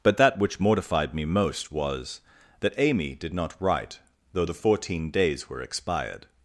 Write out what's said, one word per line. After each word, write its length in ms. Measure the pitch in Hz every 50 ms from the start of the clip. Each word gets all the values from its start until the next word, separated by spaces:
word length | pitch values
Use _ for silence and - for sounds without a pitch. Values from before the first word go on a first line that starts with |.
| _
But 140 | 107 101
that 220 | - 135 135 - 98
which 200 | 101 95 - -
mortified 560 | 95 104 110 101 90 - 87 78 76 67 76
me 120 | 78 76
most 460 | 78 87 101 101 76 69 - - -
was, 500 | 76 76 73 71 69 65 64 - - - _ _ _ _ - _ _ _
that 140 | - 101 -
Amy 380 | - 139 156 139 95 78 69 65
did 180 | - 87 80 85
not 220 | 90 82 80 - -
write, 400 | 95 95 85 67 52 - - - _ _ _ _ _ _ -
though 120 | 92 87
the 100 | 82 82
fourteen 560 | - - 110 107 95 - - 90 82 80 80
days 380 | - 95 92 80 71 65 -
were 140 | - 65 64
expired. 640 | 62 - - - - - 87 78 64 53 50 - - _ _ _